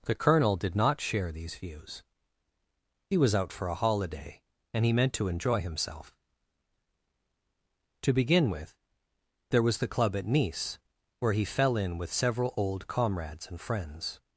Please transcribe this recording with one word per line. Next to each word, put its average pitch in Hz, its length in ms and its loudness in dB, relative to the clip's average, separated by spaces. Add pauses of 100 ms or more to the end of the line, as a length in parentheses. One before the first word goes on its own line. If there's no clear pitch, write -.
The 113 100 0
Colonel 139 400 4
did 90 200 -4
not 123 240 2
share 92 320 -4
these 82 240 -10
views. 76 460 -12 (1080)
He 196 80 2
was 123 180 6
out 95 180 0
for - 140 -4
a 85 80 -2
holiday, 87 680 -2 (320)
and 113 120 2
he 117 80 4
meant 123 200 2
to 104 140 0
enjoy 92 340 0
himself. 80 540 -8 (1900)
To 135 120 4
begin 131 360 4
with, 80 260 -8 (760)
there 120 120 6
was 117 160 2
the 117 100 -2
club 110 260 0
at 101 120 -4
Nice, 117 520 0 (420)
where 117 120 0
he 104 120 2
fell 131 320 0
in 90 220 -2
with 85 140 -6
several 123 440 -2
old 95 300 -2
comrades 87 640 -4
and 85 120 -10
friends. 82 600 -6 (160)